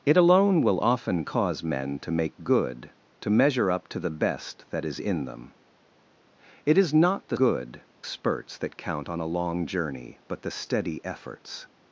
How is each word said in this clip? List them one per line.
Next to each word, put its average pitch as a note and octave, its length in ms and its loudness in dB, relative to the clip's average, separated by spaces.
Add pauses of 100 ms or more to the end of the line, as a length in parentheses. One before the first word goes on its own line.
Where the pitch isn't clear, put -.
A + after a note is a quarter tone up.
It D#3 140 4
alone F3+ 440 6
will G2+ 180 4
often A2 440 0
cause F#2 380 -2
men C#2 380 -2
to - 100 -10
make E2 340 -2
good; D2 520 -2 (240)
to - 100 -6
measure B2 400 2
up F2+ 200 -2
to G#2 100 -6
the E2+ 100 -4
best D#2 640 -4
that D#2+ 120 -4
is D2+ 160 -6
in E2+ 260 -2
them. A#1 280 -14 (1120)
It D#3 100 4
is F3 160 4
not F3 360 4
the - 100 -2
good C2+ 520 0 (180)
spurts - 540 -6
that - 180 -6
count D2+ 320 -6
on E2+ 140 -6
a E2 120 -4
long F2 320 -2
journey, C#2+ 600 -6
but - 140 -8
the F2+ 100 -6
steady E2+ 540 -6
efforts. - 600 -12 (240)